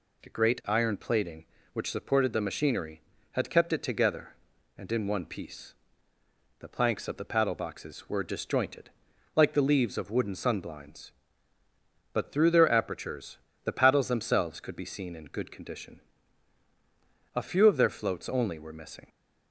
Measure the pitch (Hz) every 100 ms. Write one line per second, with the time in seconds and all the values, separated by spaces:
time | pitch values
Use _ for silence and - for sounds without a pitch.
0 | _ _ - - 113 123 - 110 117 101
1 | - 117 87 80 - _ _ 120 - 104
2 | - 135 131 110 101 - 151 110 80 78
3 | _ _ _ - 127 170 170 156 - 110
4 | 113 82 - _ _ _ _ - 95 113
5 | 101 101 80 - 92 - - _ _ _
6 | _ _ _ _ _ _ - - 120 110
7 | - 98 104 113 104 87 82 - 78 -
8 | - 104 95 95 - 131 98 - - _
9 | _ _ _ - 151 151 135 147 117 -
10 | 92 117 107 95 127 104 85 76 71 -
11 | - _ _ _ _ _ _ _ _ _
12 | _ 110 - 143 165 170 165 117 - 95
13 | - 73 - - _ _ - - 131 139
14 | 123 120 - 110 82 - - 90 90 -
15 | 92 82 78 - 92 - 85 80 - -
16 | _ _ _ _ _ _ _ _ _ _
17 | _ _ _ 131 - 180 214 143 113 -
18 | 104 90 - 127 110 80 78 78 78 -
19 | - _ _ _ _